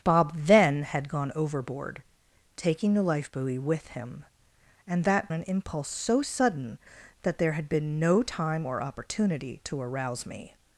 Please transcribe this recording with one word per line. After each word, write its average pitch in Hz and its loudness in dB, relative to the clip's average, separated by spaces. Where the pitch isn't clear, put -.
Bob 165 4
then 151 6
had 143 -4
gone 139 -2
overboard, 143 -4
taking 180 0
the 202 4
life 151 0
buoy 131 -2
with 151 -2
him, 127 -12
and 175 0
that 196 2
an 160 -4
impulse 185 -4
so 254 0
sudden 156 -2
that 175 -2
there 160 2
had 151 -4
been 151 -2
no 175 4
time 160 -2
or 127 -4
opportunity 139 -4
to 139 -6
arouse 127 -6
me. - -16